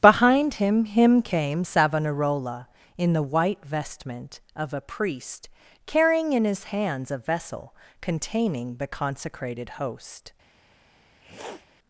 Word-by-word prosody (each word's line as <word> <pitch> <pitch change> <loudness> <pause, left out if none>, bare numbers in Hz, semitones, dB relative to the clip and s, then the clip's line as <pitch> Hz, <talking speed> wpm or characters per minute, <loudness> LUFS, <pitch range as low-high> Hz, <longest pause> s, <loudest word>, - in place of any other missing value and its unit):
Behind 250 +7 +8
him 215 +2 +2
him 235 +3 +6
came 165 -5 -1
Savonarola 145 -7 0 0.3
in 175 -1 +2
the 155 - +2
white 165 +5 0
vestment 140 -3 -8 0.2
of 155 -2 -6
a 140 - -4
priest, 140 -2 -6 0.4
carrying 320 -1 +3
in 235 -4 +3
his 200 -2 -2
hands 185 -11 -4
a 140 - -4
vessel 165 +7 -6 0.3
containing 165 - -3
the 140 +1 -5
consecrated 135 -5 -7
Host. - - -9
160 Hz, 110 wpm, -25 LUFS, 140-210 Hz, 0.4 s, Behind